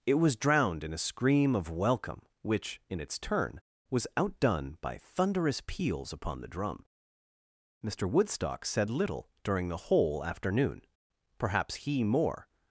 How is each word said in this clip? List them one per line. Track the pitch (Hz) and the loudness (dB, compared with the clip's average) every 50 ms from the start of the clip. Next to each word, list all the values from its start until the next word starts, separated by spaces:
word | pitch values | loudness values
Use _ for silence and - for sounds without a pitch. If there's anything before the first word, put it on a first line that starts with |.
| _ | _
It | 120 139 | 4 4
was | 156 165 160 123 | 6 4 4 2
drowned | - - 143 151 151 131 98 82 78 76 | 2 2 4 4 6 4 2 2 -2 -4
in | 78 80 | -6 -6
a | 80 - | -4 -6
scream | - - - 120 131 143 143 143 139 127 | -6 -4 2 4 6 6 6 6 4 4
of | 101 82 80 | 2 0 -2
welcome, | 82 82 95 113 131 107 - - 62 - _ _ _ _ | -2 0 2 2 2 2 -2 -8 -10 -10 _ _ _ _
which, | - 107 110 101 - - - - _ _ | -2 0 0 0 0 -6 -12 -12 _ _
in | 95 85 | -6 -6
its | 76 - - - | -6 -6 -8 -10
turn, | - - 214 190 104 60 - - _ _ _ _ _ _ | -4 -2 0 0 0 -2 -6 -12 _ _ _ _ _ _
was | 131 123 - - _ | -2 -2 -2 0 _
outdone | - 175 202 - _ 147 120 95 76 69 69 78 - | 0 0 0 0 _ 2 2 2 0 -4 -6 -10 -8
by | - 65 60 | -8 -8 -8
thunderous | - _ - _ - 185 196 196 185 165 151 131 - - | -8 _ -8 _ 0 0 2 2 2 0 0 0 -2 -6
peals | - - - 185 127 82 69 67 - | -8 -6 -2 0 -2 0 -2 -4 -8
upon | - 76 - 87 69 64 | -10 -8 -6 -6 -6 -6
the | 62 | -10
drum. | 60 71 87 101 101 65 50 - _ _ _ _ _ _ _ _ _ _ _ _ _ _ _ _ _ _ _ - | -8 -6 -4 -4 -4 -6 -8 -14 _ _ _ _ _ _ _ _ _ _ _ _ _ _ _ _ _ _ _ -8
Mister | 107 - - 101 | -8 -4 -2 -2
Woodstock | 90 110 175 208 202 - - 92 73 62 - - | 2 2 2 2 2 -2 -4 -4 -4 -4 -6 -8
said | - - 120 104 107 | -4 0 0 0 0
little | 117 151 202 - 80 64 - _ _ _ _ | 0 -2 -2 -4 -4 -8 -8 _ _ _ _
during | 107 98 92 90 87 | -2 0 0 0 -2
the | 85 82 - - | -4 -6 0 2
whole | 190 170 95 78 73 73 76 | 4 4 4 2 0 -4 -4
afternoon. | 85 - - - 95 95 123 143 92 58 - _ _ _ _ _ _ _ _ _ _ _ | -6 -6 -4 -2 0 2 2 2 0 -2 -6 _ _ _ _ _ _ _ _ _ _ _
Perhaps | _ 123 98 95 98 82 - - | _ -4 -2 0 -2 -2 -2 -8
he | - - 147 147 131 113 | -8 -6 -2 0 0 2
more. | 104 117 151 160 92 - - - _ _ _ _ _ | 2 2 2 2 0 -2 -6 -14 _ _ _ _ _